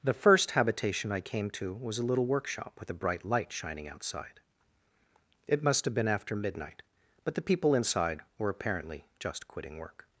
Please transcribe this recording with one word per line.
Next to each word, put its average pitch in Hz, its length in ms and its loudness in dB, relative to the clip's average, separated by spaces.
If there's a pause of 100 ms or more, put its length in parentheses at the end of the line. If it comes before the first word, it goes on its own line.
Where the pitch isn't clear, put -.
The 135 120 4
first 190 360 8
habitation 110 600 2
I 98 100 0
came 104 300 -4
to 95 240 -6
was 113 240 -6
a 120 40 0
little 127 220 2
workshop - 540 -4
with - 100 -12
a 95 40 -6
bright 90 300 -2
light 110 300 0
shining 76 340 -8
outside. - 520 -10 (1080)
It 147 140 2
must 147 240 2
have 127 80 0
been 110 140 2
after 107 280 0
midnight, 92 460 -6 (420)
but 156 120 -2
the 175 60 -2
people 165 340 2
inside 85 460 0 (180)
were 107 100 0
apparently 80 560 -4 (140)
just - 280 -8
quitting 76 300 -10
work. - 300 -14 (120)